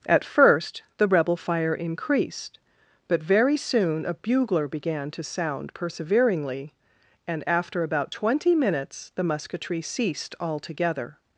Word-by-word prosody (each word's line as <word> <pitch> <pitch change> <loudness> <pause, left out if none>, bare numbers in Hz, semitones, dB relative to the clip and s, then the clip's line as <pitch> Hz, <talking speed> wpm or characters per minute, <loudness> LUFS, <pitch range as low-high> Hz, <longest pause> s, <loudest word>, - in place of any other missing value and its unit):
At - - +4
first 450 -1 +5
the 210 - +4
rebel 175 -2 +4
fire 165 -1 -1
increased, 170 - -3 0.5
but 170 -3 +1
very 225 - +4
soon 180 - 0
a 175 - -2
bugler 215 - 0
began 150 0 -5
to 165 - -8
sound 155 -2 -5
perseveringly, 165 - 0 0.5
and 160 -3 -4
after 170 0 0
about 155 -3 -2
twenty 300 +11 +2
minutes 195 - -1
the 185 - -2
musketry 165 +2 -4
ceased 185 - -4
altogether. 160 -3 -4
170 Hz, 125 wpm, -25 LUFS, 155-200 Hz, 0.5 s, first